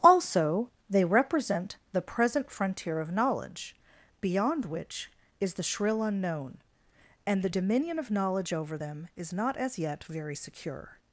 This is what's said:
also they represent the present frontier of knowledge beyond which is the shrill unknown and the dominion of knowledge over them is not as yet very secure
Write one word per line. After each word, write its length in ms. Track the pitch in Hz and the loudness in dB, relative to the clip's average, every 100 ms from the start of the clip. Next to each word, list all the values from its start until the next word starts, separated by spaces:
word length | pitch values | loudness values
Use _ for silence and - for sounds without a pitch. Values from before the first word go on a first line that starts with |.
also 640 | 349 359 - 180 156 180 247 _ _ | 10 8 4 2 2 0 -2 _ _
they 160 | 196 | 2
represent 720 | 175 214 277 320 - 196 185 - _ | 6 4 4 0 0 -2 -4 -14 _
the 80 | 185 | -4
present 480 | - - 233 285 277 | -2 0 2 2 -4
frontier 500 | - 190 190 175 160 | -4 -4 -2 -4 -4
of 120 | 156 | -2
knowledge 640 | 185 262 160 - - - - _ - _ _ | 0 0 0 -6 -12 -14 -16 _ -20 _ _
beyond 460 | 190 185 226 320 | -2 2 0 0
which 460 | 185 165 - - - _ _ _ | -4 -8 -8 -12 -12 _ _ _
is 140 | 190 | -4
the 100 | - | -2
shrill 400 | - - 208 220 | -6 -2 0 0
unknown 540 | 214 196 185 156 135 - _ _ _ _ - _ | -2 -2 -2 -4 -8 -14 _ _ _ _ -20 _
and 180 | - 196 | -2 0
the 60 | 185 | 0
dominion 520 | 185 185 240 330 320 | 0 2 2 0 -4
of 120 | 262 | -2
knowledge 420 | 202 190 190 180 | 0 2 0 -2
over 260 | 165 151 156 | -4 -4 -6
them 320 | 147 151 170 - | -8 -10 -12 -12
is 160 | 165 | -6
not 240 | 180 240 - | -2 -2 -2
as 220 | 254 - | -6 -2
yet 260 | 156 147 | -4 -4
very 320 | - 160 151 | -8 -8 -8
secure 640 | 143 - - 160 135 - - _ | -10 -12 -10 -10 -10 -14 -20 _